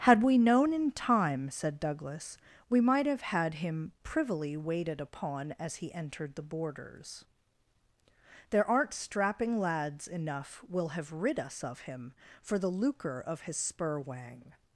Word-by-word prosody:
"Had 240 -3 +10
we 260 -1 +7
known 245 +7 +7
in 315 -2 +2
time," 160 - +2
said 150 +1 -3
Douglas, 150 0 -5 0.4
"we 245 0 +7
might 265 +4 +5
have 280 -4 +1
had 165 -5 0
him 160 0 -4
privily 170 - -2
waited 165 0 -3
upon 145 0 -6
as 165 0 -5
he 165 - -9
entered 155 -3 -8
the 160 - -9
Borders; 155 -3 -8 1.3
there 210 -1 +4
aren't 255 +7 +3
strapping 215 +3 0
lads 150 -5 -2
enough 155 -5 -7
will 180 -2 -2
have 165 -1 -7
rid 235 - 0
us 135 - -7
of 125 - -7
him 130 -1 -12 0.3
for 210 - -1
the 195 -1 0
lucre 185 - -1
of 165 +2 -6
his 165 -3 -6
spur 155 -4 -1
whang. 125 -3 -12
165 Hz, 155 wpm, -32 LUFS, 150-215 Hz, 1.3 s, Had